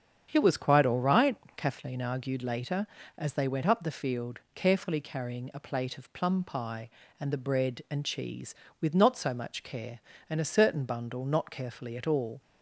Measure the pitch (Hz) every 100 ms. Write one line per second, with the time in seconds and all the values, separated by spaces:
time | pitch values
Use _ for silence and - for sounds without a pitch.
0 | _ _ _ 311 220 - - 147 131 123
1 | 127 175 285 214 - - 143 - 131 127
2 | 123 127 131 131 123 120 123 180 208 -
3 | - - 151 - 135 131 160 233 165 -
4 | 135 123 120 120 _ - 185 190 - 156
5 | - 139 123 123 127 139 - 131 127 -
6 | - - 180 185 180 135 113 113 113 _
7 | - _ 143 139 127 135 131 120 - 143
8 | 143 - 123 120 123 - - _ 160 175
9 | 220 247 143 123 117 - - 127 113 117
10 | _ - _ 156 151 - 214 156 127 120
11 | 120 127 131 156 - - 127 - 120 117
12 | 160 147 113 117 _ _